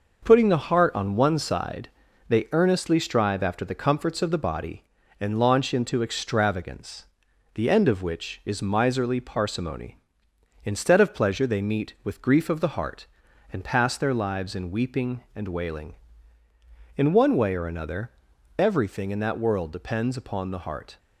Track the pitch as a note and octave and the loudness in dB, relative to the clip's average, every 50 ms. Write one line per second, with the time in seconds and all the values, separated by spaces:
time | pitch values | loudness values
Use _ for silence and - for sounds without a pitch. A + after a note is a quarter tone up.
0 | _ _ _ _ - - A3+ A#3+ A3+ G#3 F3+ D3 - - E3+ F3 F3 - - G#2 | _ _ _ _ 6 6 8 8 8 4 2 2 0 0 4 4 4 4 2 -2
1 | F#2+ G2+ G2+ G#2+ C3 D3+ D#3+ D3+ - - F#2+ F2 - - - - - - _ _ | -2 0 2 4 4 4 4 0 0 -2 -2 -4 -4 -6 -8 -10 -12 -14 _ _
2 | _ _ _ _ _ - A#2 A2+ - - - D#3+ F3+ F#3 F#3 F3 - - D#3+ E3 | _ _ _ _ _ 0 0 0 2 2 2 4 4 4 4 2 2 0 0 0
3 | - - - A#2+ G#2+ G2+ G2 F#2+ G2 F2+ - - G2+ - F#2 - - C#3 C#3+ D3+ | 0 0 0 2 2 2 0 0 -2 -4 -2 -4 -8 -8 -8 -2 0 0 0 2
4 | - E3 D#3+ - F#3 E3+ F3 D#3+ - F2 D#2+ D2+ - E2 E2 - _ _ _ _ | 0 -4 -2 -2 -2 -2 -2 -2 -2 -2 -4 -4 -6 -8 -10 -14 _ _ _ _
5 | _ _ _ _ G2+ G#2 G#2+ A2 A#2+ B2 B2+ C3+ C3+ - - B2+ A#2 - - A#2+ | _ _ _ _ -4 -2 0 2 4 4 4 4 2 0 -2 -2 -2 -2 -2 -2
6 | A#2 A2+ - - - - - A2 G#2+ G#2 F#2+ F#2 E2+ C#2 C2+ - - - - - | -2 -2 -6 -8 -6 0 2 2 2 2 0 -2 -8 -10 -14 -14 -16 -18 -20 -20
7 | - _ _ _ _ _ _ _ _ _ _ - A2 C3 F#3+ A3+ G#3 C#3+ G#2+ F#2 | -20 _ _ _ _ _ _ _ _ _ _ -2 0 4 4 4 6 4 2 2
8 | F#2 E2+ E2 - - - - - _ - G#2 - G#2 G2 G#2 G#2+ A#2+ B2+ B2 C3 | -2 -6 -6 -6 -10 -14 -14 -10 _ -6 -6 -4 -2 0 2 2 2 2 2 0
9 | B2 A#2+ B2+ B2 B2 - - A#2+ G#2+ G#2 - - F2 D#2+ C#2 A#1+ A#1+ A#1 - _ | -2 0 -2 -4 -4 -4 -4 -2 -2 -2 -4 -6 -8 -8 -8 -10 -12 -16 -18 _
10 | _ _ _ _ _ _ _ _ _ _ _ _ - G#2+ G#2 - - - F3 F#3+ | _ _ _ _ _ _ _ _ _ _ _ _ -8 -6 -6 -2 4 4 6 6
11 | G#3 - - - A#2+ G2+ F#2+ - C3 B2 A2 G2 G2+ G#2 A2 G#2+ G#2 - - _ | 6 2 2 0 0 0 2 0 0 0 0 -2 0 -2 -2 -2 -4 -6 -12 _
12 | _ G#2 - - - A#2+ C3+ D#3+ D#3+ - E3 D#3 E3+ D#3 - - D#2 C2 - - | _ -10 -10 -4 2 4 4 4 4 0 -2 -2 -2 -4 -2 -4 -6 -6 -8 -14
13 | - _ _ _ _ _ _ _ _ - - F#2+ F#2 - - B2+ A#2+ B2+ - - | -20 _ _ _ _ _ _ _ _ -10 -10 -10 -8 0 2 2 2 2 0 -2
14 | D3 C#3 C3 A#2 G2+ G2 F#2+ F#2+ F#2+ F#2+ - F#2+ F2+ F2 F#2 A2 B2+ B2+ - C3+ | -2 0 0 0 -2 -2 -2 -4 -6 -6 -6 -8 -6 -4 -2 -2 -2 -2 -2 -4
15 | B2+ B2+ B2 A#2+ - _ _ G2 G#2 G2 F2 E2+ F2 E2+ D#2 D#2 D2+ E2+ - - | -4 -4 -6 -8 -12 _ _ -10 -8 -6 -4 -4 -4 -4 -6 -8 -10 -14 -18 -20
16 | - - - - - - _ _ _ _ _ _ _ - - - - - - - | -20 -20 -20 -20 -20 -20 _ _ _ _ _ _ _ -20 -20 -20 -20 -12 -2 0
17 | C#3+ D3 F3 A3+ C4 D4 B3+ C#3+ A2 G2 F#2 F2+ E2+ E2 E2 E2 D#2+ D#2 D#2+ F#2+ | 0 4 4 4 4 4 4 2 2 2 0 -2 -4 -4 -6 -6 -6 -6 -6 -6
18 | A#2 - _ _ _ _ _ _ _ _ _ - F3+ A3 G3+ D3+ G#2+ G2 - - | -8 -8 _ _ _ _ _ _ _ _ _ 0 0 2 2 0 0 -2 -4 -8
19 | G2 G2 G2+ G#2 G#2+ A2 - - A2+ A2+ G#2+ F#2+ E2+ D#2 E2 F2 - - A#2 A2+ | -6 -4 -4 -2 -2 -2 -2 -2 0 0 0 0 -2 -4 -8 -12 -8 -4 -4 -2
20 | A2+ B2+ B2+ B2 - - - G2 F#2 F#2+ F#2 F2+ - - D2+ C2+ - - - _ | -2 -2 -4 -6 -8 -6 -6 -6 -4 -6 -8 -8 -8 -8 -10 -10 -12 -16 -20 _
21 | _ _ _ _ | _ _ _ _